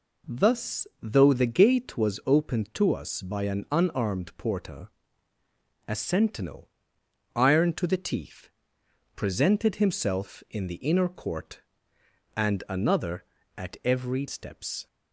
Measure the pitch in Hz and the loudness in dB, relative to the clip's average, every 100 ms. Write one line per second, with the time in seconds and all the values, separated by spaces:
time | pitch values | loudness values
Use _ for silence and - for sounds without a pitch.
0 | _ _ - 123 202 247 - - - _ | _ _ -12 2 2 2 -6 -10 -12 _
1 | 113 135 143 127 123 120 220 254 - - | 0 6 6 6 2 6 6 6 -2 0
2 | 107 101 - 151 151 117 101 - 202 71 | 0 0 2 2 2 -2 -2 0 0 0
3 | 78 - 90 101 101 98 - 156 180 131 | -6 -10 -6 -2 -2 -2 -2 0 2 0
4 | 113 95 87 - 113 92 - 71 101 _ | -2 -2 -6 -6 -4 -4 -6 -12 -14 _
5 | _ _ _ _ _ _ _ _ - 107 | _ _ _ _ _ _ _ _ -8 -8
6 | - 185 220 - 87 - - _ _ _ | -2 0 0 -2 -8 -8 -20 _ _ _
7 | _ _ _ 120 131 156 175 160 170 185 | _ _ _ 2 4 4 2 0 -2 -2
8 | - 92 76 - - _ _ _ _ _ | -2 -6 -8 -20 -20 _ _ _ _ _
9 | _ - 101 92 156 208 110 - 101 - | _ -4 -4 0 2 2 0 2 0 0
10 | 104 95 98 - - 107 92 87 147 180 | -2 -2 -6 -16 -10 -6 -4 -4 0 0
11 | 180 185 - 80 - - _ _ _ _ | 0 -4 -6 -6 -8 -20 _ _ _ _
12 | _ _ _ - 107 98 - 92 117 185 | _ _ _ -2 0 0 -4 -2 0 0
13 | 95 87 _ _ _ - 92 - 123 127 | -2 -6 _ _ _ -12 -12 -4 -2 -2
14 | 127 131 139 - - - - - - _ | -2 -4 -4 -10 -14 -12 -12 -12 -14 _
15 | _ | _